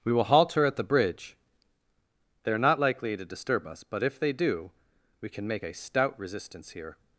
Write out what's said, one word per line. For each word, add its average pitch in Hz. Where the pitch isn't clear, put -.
We 120
will 117
halt 151
her 151
at 135
the 110
bridge. 113
They 113
are 110
not 139
likely 127
to 92
disturb 95
us, 80
but 104
if 135
they 147
do, 117
we 107
can 104
make 107
a 85
stout -
resistance 92
here. 80